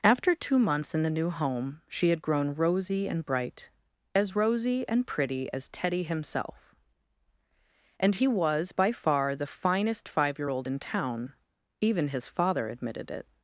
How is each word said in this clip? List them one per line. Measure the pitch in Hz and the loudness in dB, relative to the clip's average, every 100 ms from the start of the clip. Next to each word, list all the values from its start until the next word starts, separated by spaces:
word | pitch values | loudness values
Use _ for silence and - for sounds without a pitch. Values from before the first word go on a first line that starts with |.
After | 196 247 - | 6 4 2
two | 339 - 262 | 0 2 2
months | 202 147 147 | 4 2 0
in | 160 | 0
the | 160 | 0
new | 156 165 | 0 -2
home, | 151 143 123 135 151 _ | 0 -2 0 -4 -8 _
she | - 170 | 0 2
had | 165 | 2
grown | - 147 143 | 0 0 0
rosy | 143 165 185 185 196 196 | 0 2 2 -2 -2 -2
and | 170 | -4
bright | 151 131 123 - - _ _ _ _ | -2 -2 -2 -8 -20 _ _ _ _
as | 196 202 | 0 0
rosy | 196 214 233 240 254 - | 2 2 2 0 -2 0
and | 240 247 | 0 0
pretty | - 135 131 131 | -2 -2 -2 -4
as | 135 - | -6 -8
Teddy | - 180 180 | -4 -2 -2
himself; | 160 160 151 135 - - _ _ _ _ _ _ _ _ _ _ _ _ _ _ | -2 -4 -2 -4 -6 -10 _ _ _ _ _ _ _ _ _ _ _ _ _ _
and | 202 | 0
he | 190 262 | 2 2
was | 220 160 151 180 | 2 2 2 -2
by | - 190 | 0 0
far | 240 - 143 139 | 2 2 2 2
the | 139 | -2
finest | 147 - 180 190 214 220 - | -6 -2 0 2 0 -4 -2
five | - 143 143 | 0 0 0
year | 143 | -2
old | 131 131 | -2 -2
in | 135 | -6
town | - 202 131 117 123 - _ _ _ _ | -4 -2 -2 -4 -8 -12 _ _ _ _
even | 220 196 143 | 0 0 -2
his | 135 - | -4 -4
father | - 180 156 110 | 0 0 0 -4
admitted | 120 120 - 113 | -6 -6 -8 -8
it. | - - _ | -10 -12 _